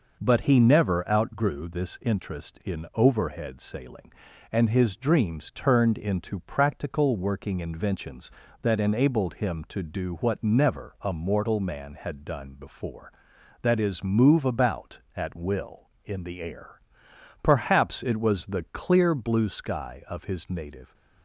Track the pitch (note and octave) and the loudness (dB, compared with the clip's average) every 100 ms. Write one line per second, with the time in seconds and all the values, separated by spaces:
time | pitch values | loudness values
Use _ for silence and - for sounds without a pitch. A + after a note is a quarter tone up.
0 | _ _ G#2+ A#2+ - C3 A#2 D3+ A#2 F2 | _ _ 2 2 6 6 8 6 4 0
1 | F2+ G#2+ A2+ - G#2+ D2 E2 F2 F2+ - | 2 0 0 0 -2 -2 -6 -4 -6 -4
2 | A#2+ G2+ - D2+ - - - D#2+ D#2+ - | -2 -2 -2 -10 -10 -10 -8 -6 -6 4
3 | B2+ A#2 E2 - D2 C2 - D2 - - | 4 4 -2 -4 -10 -12 -12 -12 -12 -18
4 | - - - - - A2+ A2+ B2 A#2 F#2+ | -20 -20 -20 -20 -4 2 4 4 2 0
5 | C3+ E3 F#2+ D#2+ - - - B2 A#2 G#2+ | 2 2 2 -4 -10 -2 2 4 4 2
6 | G#2 F#2 - G2 - - C#3+ - D3 - | -2 -4 -4 -10 -6 0 0 0 -6 0
7 | D3 G#2+ F#2+ G2 G#2 F#2 E2+ E2 G#2 G2 | 0 0 -2 -2 -4 -4 -4 -2 -2 -2
8 | - C2+ - - - - A#2 G#2+ G#2 G#2+ | -6 -14 -18 -20 -20 -4 -2 2 0 2
9 | C#3 A#2 F#2 - G2 E2 D#2+ G#2 D#2+ F#2+ | 2 2 -2 -2 -4 -4 -6 -8 -6 -4
10 | F#2 E2+ A#2+ G#2+ A2 A#2 C#3+ C3+ A#2 _ | -4 -2 -2 0 2 4 2 0 -14 _
11 | G2+ E2 F2 G#2 G#2+ G#2+ F#2 C#2+ C#2+ D2+ | -4 -2 0 0 2 0 -2 -6 -10 -10
12 | F#2 C#2+ D2 D2+ C#2 C2+ - - D#2 A#1+ | -10 -8 -8 -10 -10 -16 -18 -10 -10 -10
13 | - _ _ _ - _ A#2 A2+ G#2 F#2 | -20 _ _ _ -20 _ -2 0 0 -2
14 | F#2+ G#2 C3 D#3+ C3+ A#2+ A#2+ C#2+ - - | 0 6 6 6 2 0 0 -2 -12 -20
15 | _ - D#2+ E2 F2 G2 B2+ - _ _ | _ -8 -8 -6 -2 -2 -4 -16 _ _
16 | - F#2+ F2 F2+ E2+ - - - _ _ | -10 -8 -8 -8 -10 -10 -18 -20 _ _
17 | _ - - _ - C3+ - F3+ A#2 - | _ -20 -20 _ 4 4 4 2 2 -2
18 | B2+ A2 A2 G2 - F#2+ - - - F3+ | -2 0 2 0 -2 -6 -6 -12 2 4
19 | F3 D3 A#2 A2+ G#2+ - - E2 B1 B1+ | 4 0 0 0 0 -4 -6 -6 -6 -12
20 | - F2+ - F#2 - F2+ D2+ C2+ B1+ _ | -10 -10 -6 -6 -4 -6 -6 -14 -20 _
21 | _ _ | _ _